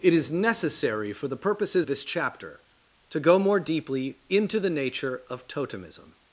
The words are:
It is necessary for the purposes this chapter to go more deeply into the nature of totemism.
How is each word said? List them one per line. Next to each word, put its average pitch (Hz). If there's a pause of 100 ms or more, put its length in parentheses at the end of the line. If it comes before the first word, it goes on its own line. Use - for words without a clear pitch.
It 175
is 151
necessary 143
for -
the 131
purposes 190
this 135
chapter 120 (480)
to 160
go 165
more 196
deeply 139 (100)
into 208
the 190
nature 131
of 127
totemism. 95 (200)